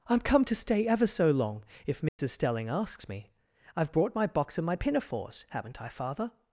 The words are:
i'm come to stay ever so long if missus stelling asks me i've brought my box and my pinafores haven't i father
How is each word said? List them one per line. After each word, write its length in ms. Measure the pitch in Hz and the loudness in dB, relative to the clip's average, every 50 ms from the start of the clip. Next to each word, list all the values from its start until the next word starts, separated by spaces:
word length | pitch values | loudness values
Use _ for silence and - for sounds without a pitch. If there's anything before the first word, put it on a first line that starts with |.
| _ | _
i'm 120 | - 240 233 | 2 0 0
come 260 | - - 262 285 269 | 4 4 4 4 6
to 100 | - 226 | 4 0
stay 320 | - - - 226 208 220 | -2 0 0 0 0 2
ever 180 | 226 220 208 233 | 2 2 4 4
so 240 | 208 - - 175 160 | 2 4 4 4 4
long 340 | 143 135 117 107 107 107 - - - - - | 4 4 2 0 -2 -8 -14 -18 -20 -10 -6
if 160 | - 135 - | -6 -4 -2
missus 300 | - 151 _ - 143 127 | -4 -6 _ -2 -2 -2
stelling 380 | - - - 127 117 113 113 113 | 0 0 0 0 0 -2 -4 -4
asks 380 | 131 185 220 - - - - | -2 -4 -4 -4 -8 -12 -12
me 220 | - 98 101 104 _ _ _ _ _ _ _ _ - - | -12 -12 -12 -12 _ _ _ _ _ _ _ _ -10 -4
i've 160 | 175 160 147 | -4 -4 0
brought 240 | - 160 180 262 - | 2 2 2 2 2
my 100 | 220 214 | 0 -2
box 320 | - - 156 143 - - | 0 2 0 -2 0 -2
and 80 | - 165 | -4 -2
my 100 | 170 | -2
pinafores 720 | 180 185 - 277 285 277 - - - 110 92 - - - - _ | -2 0 0 0 0 0 -2 -2 -6 -6 -6 -8 -12 -14 -14 _
haven't 320 | - 117 104 113 131 - | -8 -8 -8 -8 -12 -12
i 80 | 113 117 | -12 -12
father 420 | - - 127 127 143 - 226 233 _ _ _ _ | -8 -6 -6 -6 -4 -4 -6 -8 _ _ _ _